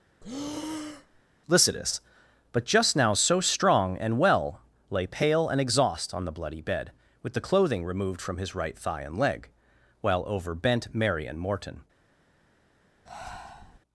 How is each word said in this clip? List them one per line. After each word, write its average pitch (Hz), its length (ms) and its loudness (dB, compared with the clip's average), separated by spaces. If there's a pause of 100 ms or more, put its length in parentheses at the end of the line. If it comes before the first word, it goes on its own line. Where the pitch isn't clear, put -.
(1500)
Lycidas, - 520 2 (520)
but 120 120 0
just 226 300 2
now 117 180 4
so 175 280 2
strong 117 560 2
and 113 220 -2
well, 120 420 2 (300)
lay 92 160 0
pale 151 420 2
and 139 120 0
exhaust 117 520 0
on 90 120 -4
the 85 60 -4
bloody 78 300 -8
bed, 76 300 -4 (320)
with 123 100 -6
the 117 80 -2
clothing 139 460 2
removed 92 360 -2
from 90 180 -6
his 92 160 -6
right 82 220 -4
thigh 80 260 -4
and 73 160 -8
leg, 107 300 -2 (520)
while 92 260 2
over 87 280 -4
bent 120 400 0
Mary 98 320 0
and 71 120 -8
Morton. 92 440 -4 (2000)